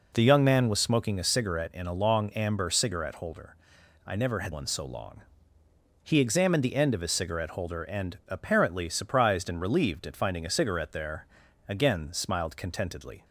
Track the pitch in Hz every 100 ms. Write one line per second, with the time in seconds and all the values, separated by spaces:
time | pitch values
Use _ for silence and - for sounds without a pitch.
0 | _ - 117 143 135 131 123 101 - 117
1 | 110 98 87 127 104 82 82 - 87 90
2 | 104 110 104 110 107 104 87 - 123 87
3 | 76 - 85 73 - - _ - - _
4 | - 95 127 104 - 76 67 - 69 60
5 | 52 - - _ _ _ _ _ _ _
6 | - 156 120 165 185 165 127 135 147 104
7 | 85 - 87 85 80 - 85 85 87 101
8 | 92 - - 92 - 214 139 90 85 -
9 | - 135 117 92 90 85 92 160 123 73
10 | 76 - 104 87 82 - 135 87 78 80
11 | 78 78 - - _ _ - 101 139 92
12 | 76 - - 92 82 - 90 - 90 73
13 | 62 53 _